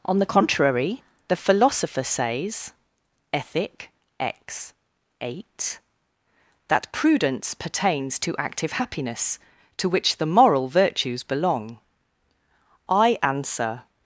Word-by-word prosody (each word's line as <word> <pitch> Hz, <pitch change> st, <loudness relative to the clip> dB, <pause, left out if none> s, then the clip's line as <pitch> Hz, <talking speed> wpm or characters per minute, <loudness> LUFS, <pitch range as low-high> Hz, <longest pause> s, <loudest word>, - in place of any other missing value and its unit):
On 185 Hz, +1 st, 0 dB
the 195 Hz, -, +4 dB
contrary, 160 Hz, -, +2 dB, 0.2 s
The 180 Hz, -, +2 dB
Philosopher 195 Hz, -, +3 dB
says 130 Hz, -, -3 dB, 0.6 s
(Ethic. -, -, -4 dB, 0.3 s
x, -, -, -6 dB, 0.5 s
eight) -, -, -6 dB, 0.9 s
that -, -, +1 dB
prudence 290 Hz, -, +2 dB
pertains 155 Hz, -6 st, -1 dB
to 170 Hz, -, -2 dB
active 160 Hz, -2 st, -3 dB
happiness, 145 Hz, -, -2 dB, 0.4 s
to -, -, 0 dB
which 185 Hz, +1 st, +2 dB
the 160 Hz, -, -1 dB
moral 160 Hz, -, +6 dB
virtues 130 Hz, -7 st, +2 dB
belong. 135 Hz, -7 st, -2 dB, 1.1 s
I 220 Hz, +5 st, +5 dB
answer 125 Hz, -4 st, -1 dB
160 Hz, 100 wpm, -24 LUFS, 130-195 Hz, 1.1 s, moral